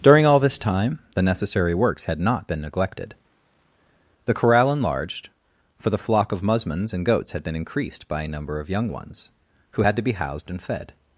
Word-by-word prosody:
During 150 +2 +10
all 145 -1 +8
this 140 0 +5
time 110 +9 -1
the 95 - +1
necessary 95 -1 +2
works 90 - +1
had 80 -1 -3
not 115 +7 0
been 80 -4 -4
neglected. 75 -2 -4 1.1
The - - +2
corral 120 +3 +5
enlarged, 140 -7 -3 0.5
for - - -1
the - - +1
flock 110 -2 +1
of 100 -4 -3
musmons 105 -2 0
and 90 -3 -4
goats - - +1
had - - -6
been 80 - -5
increased 80 0 -5
by 75 0 -4
a - - -6
number 75 0 -6
of 75 - -10
young 105 +5 -1
ones, - - -7 0.4
who 110 - +1
had 105 +1 +3
to 120 - 0
be 125 - 0
housed 75 -7 -6
and 90 0 -8
fed. - - -7
100 Hz, 200 wpm, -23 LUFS, 85-120 Hz, 1.1 s, During